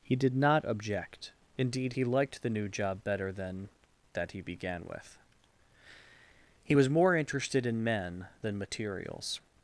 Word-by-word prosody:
He 130 - +2
did 130 0 +3
not 145 +3 +6
object; 105 -2 -4 0.3
indeed 130 0 0
he 130 +1 -1
liked 135 +2 +1
the 120 - -1
new 105 -2 -2
job 95 0 -3
better 100 -2 -1
than 95 +1 -8 0.4
that 85 0 -3
he 95 - -9
began 90 0 -6
with. - - -11 1.6
He 150 - +4
was 140 -2 +8
more 175 +5 +7
interested 140 -4 +1
in 115 -2 0
men 95 -5 -1 0.2
than 105 -2 -3
materials. 100 -1 -5
110 Hz, 150 wpm, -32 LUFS, 95-130 Hz, 1.6 s, was